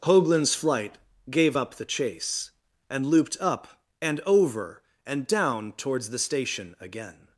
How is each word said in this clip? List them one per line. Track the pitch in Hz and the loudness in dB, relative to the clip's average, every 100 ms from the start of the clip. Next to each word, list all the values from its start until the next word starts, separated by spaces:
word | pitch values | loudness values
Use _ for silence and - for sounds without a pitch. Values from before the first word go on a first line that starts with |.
Hoagland's | 160 190 165 165 147 | 8 6 6 2 2
flight | - 156 127 104 - _ _ - | 0 0 0 -4 -14 _ _ -2
gave | 151 160 135 | 2 4 2
up | 123 | -4
the | - | -8
chase | - - 127 85 - - - _ _ _ _ | -8 -4 -4 -4 -8 -8 -10 _ _ _ _
and | 135 | -4
looped | 135 160 147 - | 4 4 2 -2
up | 185 123 - _ _ _ | -2 -2 -8 _ _ _
and | 160 147 | -4 -2
over | 190 202 170 110 87 - _ _ | 4 4 4 0 -10 -14 _ _
and | - 143 131 | -6 -6 -2
down | 214 160 113 107 | 0 0 -2 -6
towards | - 139 127 107 | -8 -4 -4 -4
the | 120 | -6
station | - 143 123 - 87 85 | -4 -2 -4 -8 -12 -16
again. | 92 110 107 80 _ | -14 -12 -14 -18 _